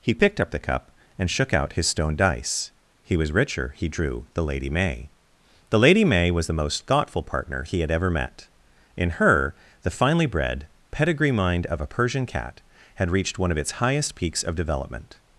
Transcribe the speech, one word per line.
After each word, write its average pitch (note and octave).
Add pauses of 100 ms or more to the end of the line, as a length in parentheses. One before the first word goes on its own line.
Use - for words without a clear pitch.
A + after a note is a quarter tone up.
He A2+
picked -
up -
the -
cup - (280)
and F2+
shook -
out D2
his E2+
stone D#2
dice. D2+ (320)
He -
was D#2
richer D2+
he F2
drew C#2
the E2+
Lady C2+
May. C#2+ (580)
The A2
Lady F3+
May F2+
was E2+
the F2
most D2+
thoughtful C3
Partner C2+
he E2+
had D#2
ever E2+
met. D2+ (500)
In F2
her, E2 (280)
the -
finely E3
bred C#2 (240)
pedigree D3+
mind F2+
of -
a D2
Persian B2
cat - (340)
had F#2
reached F#2
one F#2
of D#2+
its -
highest C#3+
peaks -
of F2
development. D2 (220)